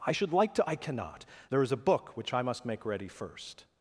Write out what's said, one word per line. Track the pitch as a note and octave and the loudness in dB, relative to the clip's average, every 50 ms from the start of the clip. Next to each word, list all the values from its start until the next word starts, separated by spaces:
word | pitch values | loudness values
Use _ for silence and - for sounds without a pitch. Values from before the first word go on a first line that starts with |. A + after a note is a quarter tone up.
| - | 0
"I | - | -2
should | D#3 - G3+ E3 | 0 0 0 2
like | D#3+ F#3 A3 G#3+ - | 4 4 4 4 4
to, | - - | 0 0
I | - D#3+ | 0 -2
cannot. | D3+ - D#3 C3+ A2+ F#2 D#2+ - - - - - - - _ | -4 -4 -6 -4 -4 -6 -6 -10 -16 -20 -20 -20 -20 -8 _
There | C3 C#3 C3+ | 2 2 4
is | B2 | 4
a | C3+ | 2
book | A#2+ - F#3+ F3+ B2 - - - | 2 4 4 4 4 2 -8 -12
which | - A2+ - - | -10 -6 -2 -2
I | B2 | 0
must | B2 B2+ A#2 - - | 0 0 -4 -2 -4
make | A#2+ A2 - - | -6 -6 -4 -4
ready | A2 G#2 F#2+ G2 | -4 -4 -4 -6
first." | F2+ - - G#2 E2+ - - - - - - - _ _ _ | -10 -10 -10 -12 -12 -12 -16 -16 -16 -16 -18 -20 _ _ _